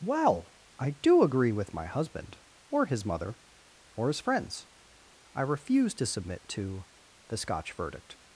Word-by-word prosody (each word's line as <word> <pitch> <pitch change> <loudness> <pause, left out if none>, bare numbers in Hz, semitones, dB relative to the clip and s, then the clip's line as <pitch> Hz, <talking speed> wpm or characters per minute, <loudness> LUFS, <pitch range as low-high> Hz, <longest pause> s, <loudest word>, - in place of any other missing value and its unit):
"Well! 280 - +3 0.3
I 130 +2 0
do 335 - +7
agree 130 -5 +5
with 105 -5 -4
my 80 -1 -6
husband, 150 - -5 0.3
or 285 -2 +3
his 110 -5 -2
mother, 85 - -4 0.6
or 115 +5 0
his 150 +1 +1
friends. 255 +10 -1 0.7
I - - -1
refuse 200 - +2
to 130 - -2
submit 90 -4 -5
to 95 -2 -6 0.4
the - - -5
Scotch - - -3
Verdict." - - -9
135 Hz, 150 wpm, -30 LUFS, -, 0.7 s, do